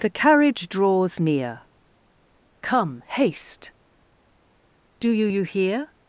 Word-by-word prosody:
The 215 - +1
carriage 290 - +4
draws 190 -1 +1
near! 135 -8 -1 1.0
Come, 160 - -1
haste! 270 +2 -3 1.3
Do 235 -1 +1
you 215 -1 +1
you 200 -1 -1
hear 195 - -2
195 Hz, 100 wpm, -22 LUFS, 170-240 Hz, 1.3 s, carriage